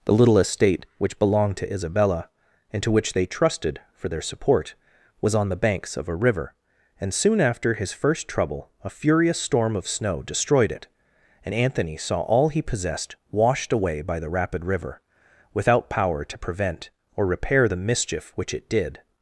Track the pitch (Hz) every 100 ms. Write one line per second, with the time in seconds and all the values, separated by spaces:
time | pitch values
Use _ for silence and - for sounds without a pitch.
0 | - 107 120 104 90 - 104 87 - _
1 | 98 - 101 104 104 98 95 101 80 98
2 | 101 85 - _ _ _ _ 107 113 110
3 | - 95 92 - 160 - 78 71 _ _
4 | 87 80 - - - 113 - - _ _
5 | _ _ 104 107 101 92 113 92 - -
6 | 76 85 123 95 67 _ _ _ _ _
7 | 98 - 202 220 135 117 120 113 98 -
8 | 143 160 - - 80 71 - _ 98 -
9 | 151 160 165 165 - 123 110 107 - -
10 | 107 78 64 - - 143 104 67 - _
11 | _ _ _ _ - 107 127 127 85 78
12 | - 90 - 117 156 151 - 107 90 76
13 | - - _ 104 113 135 - 120 92 76
14 | 82 85 78 90 90 87 85 95 67 -
15 | _ _ _ _ _ 104 110 120 - -
16 | 95 76 - - - 87 98 82 - _
17 | _ - 98 87 - 135 117 90 101 120
18 | - 78 - - 92 - _ 113 73 69
19 | _ _